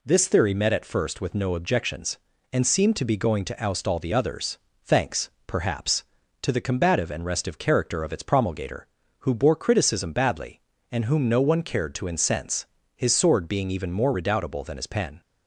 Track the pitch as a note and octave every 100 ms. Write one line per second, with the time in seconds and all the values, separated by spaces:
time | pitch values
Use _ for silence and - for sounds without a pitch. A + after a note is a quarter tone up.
0 | B2 F#3 - G3 G#2+ G2 G#2+ G#2 - G2+
1 | D#2 - F2+ G#2 F#2+ F2 E2+ A#2+ - -
2 | - - _ _ _ B2+ B2 - G#3 A3
3 | A#2 G#2 A#2 G#2+ F#2+ - G#2+ F#2 - E2+
4 | E2 A2+ F#2+ A#1+ - - _ _ - C3+
5 | D#2 - - _ - F#2+ F2 C2+ - -
6 | _ _ _ _ - A#2+ B2 B2+ F3 D3+
7 | E2 D#2 E2+ F2 - - - C3+ - E2
8 | D#2 D#2 - C#3 G#2 D2+ C2 - - _
9 | _ _ C3+ A#2 C#3+ D#3 - A#3 - G2+
10 | E2+ D#2+ C3 D#2 B1 - _ _ _ A#2+
11 | A2+ D3+ B2 A#2 C#3 E3 E3 G#2+ D#2 -
12 | F2+ E2+ - G#2+ - - - _ _ _
13 | B2 - F3 A#2 E2 G2+ F#2+ F#2+ F#2 F#2
14 | C3+ G2 F2+ G#2 E2 C#2+ C#2 C#2+ - A2
15 | D#2+ D#2+ _ _